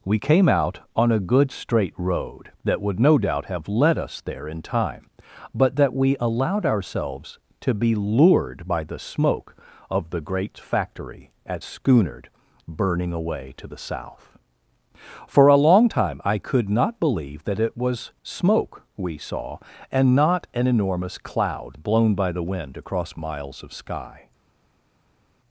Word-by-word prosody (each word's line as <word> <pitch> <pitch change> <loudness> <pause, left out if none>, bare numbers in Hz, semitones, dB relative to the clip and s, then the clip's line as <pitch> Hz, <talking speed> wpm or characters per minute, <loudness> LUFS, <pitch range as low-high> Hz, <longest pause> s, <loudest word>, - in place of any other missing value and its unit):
We 105 +3 +1
came 155 - +5
out 80 -5 +1 0.2
on 120 +1 +4
a 110 - +3
good 130 +8 +3
straight 110 -9 -1
road 90 0 -4
that - - 0
would 100 -1 -3
no 145 +4 +6
doubt 75 -9 -2
have 90 -4 -7
led 140 +11 +3
us - - -7
there - - -7
in 80 +1 -8
time, - - -3 0.4
but 130 0 +2
that 140 -2 +3
we 135 +1 +2
allowed 135 - 0
ourselves 100 -3 -3 0.2
to 125 - 0
be 115 +1 +1
lured 110 - +4
by 85 -3 -2
the - - -9
smoke - - -2 0.3
of 80 - -2
the 85 - -4
great 95 +5 -5
factory - - -5
at - - -6
Schoonard 120 - +1 0.4
burning 85 +1 -2
away 80 -5 -6
to - - -13
the - - -14
south. - - -10 0.9
For 140 -1 +7
a 145 0 +9
long 175 +11 +7
time 85 - -1
I 105 +1 +1
could 120 -4 -1
not 165 - +1
believe 80 - -2
that 100 +1 -3
it 115 +1 -1
was 125 -1 -3
smoke - - 0
we 85 -4 -5
saw - - -8 0.3
and 130 -1 +4
not 160 +6 +3
an 125 +1 0
enormous 95 -6 0
cloud 75 - -4
blown 110 +1 +3
by 95 -2 -1
the 90 0 -4
wind 85 -7 -6
across 90 -3 -5
miles 75 -4 -8
of - - -15
sky. - - -10
105 Hz, 160 wpm, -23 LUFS, 85-130 Hz, 0.9 s, a